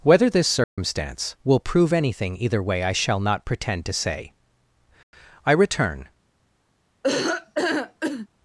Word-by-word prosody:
Whether 245 +6 +7
this 180 -7 +3
circumstance 100 -8 -2
will 135 -1 +4
prove 175 +3 +2
anything 115 - -1
either 115 -1 -1
way 95 -2 -1
I 90 0 0
shall 95 - +1
not 100 0 -1
pretend 85 -3 -4
to - - -5
say. - - -3 1.1
I 140 - +5
return 200 +7 +2
120 Hz, 115 wpm, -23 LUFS, -, 1.1 s, Whether